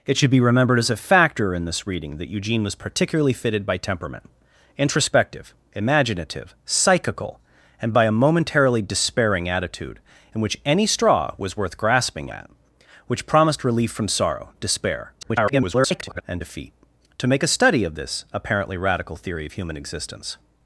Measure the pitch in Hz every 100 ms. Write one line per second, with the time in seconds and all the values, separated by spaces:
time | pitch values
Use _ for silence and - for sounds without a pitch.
0 | - 135 139 127 120 123 123 123 117 107
1 | - 190 165 - 101 87 85 - - 90
2 | 76 76 71 101 101 113 101 - 101 -
3 | 185 160 143 123 120 107 101 92 - 92
4 | 78 60 - _ _ _ _ - 139 156
5 | - 131 - - - _ _ 104 110 151
6 | 117 90 78 - 58 _ - - 202 180
7 | - - 104 - _ _ _ _ 117 113
8 | 110 110 139 165 156 151 131 120 98 98
9 | - - 110 95 87 92 90 - 67 53
10 | _ _ _ 110 107 - 143 165 214 -
11 | 226 113 67 - 98 107 92 - 110 123
12 | - - 67 50 50 _ _ _ _ -
13 | - 123 - 156 156 147 131 117 117 -
14 | 104 - 87 67 - _ 107 - 101 65
15 | - _ - 117 104 139 123 120 - -
16 | - - - 90 82 - 62 _ _ _
17 | _ - 127 139 165 - 254 151 87 76
18 | 69 - - 101 - 104 - 92 95 87
19 | - 80 - 82 76 - 87 76 73 78
20 | - - - - _ _